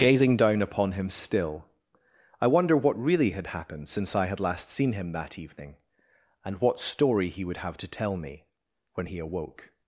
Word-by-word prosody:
Gazing 130 0 +6
down 105 -3 +3
upon 100 -1 -2
him 95 0 -4
still, 75 -4 +3 0.8
I 120 - +4
wonder 165 +4 +4
what 145 0 +2
really 155 +7 +2
had - - -9
happened 75 -1 -10
since 100 0 +1
I 95 -2 +2
had 100 +2 -6
last 90 -2 -1
seen 135 -3 +2
him 95 -4 -7
that 80 -4 -8
evening, 70 0 -16 0.7
and 95 0 -9
what 125 +3 +1
story 110 -11 +3
he 95 +2 -9
would 90 0 -7
have - - -9
to - - -9
tell 105 -3 -4
me 75 -4 -13 0.5
when 90 - -5
he 90 0 -10
awoke. 80 +3 -10
100 Hz, 190 wpm, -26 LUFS, 90-125 Hz, 0.8 s, Gazing